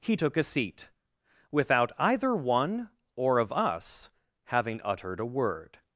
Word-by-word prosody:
He 225 -2 +1
took 155 -6 0
a 160 - +4
seat, 120 - -3 0.6
without 135 -4 +4
either 250 +4 +3
one 165 - 0 0.2
or 130 -1 +3
of 115 -3 +1
us - - -2 0.3
having 115 -2 0
uttered 95 -2 -4
a 110 - -3
word. 130 +3 -3
130 Hz, 140 wpm, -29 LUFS, 115-165 Hz, 0.6 s, a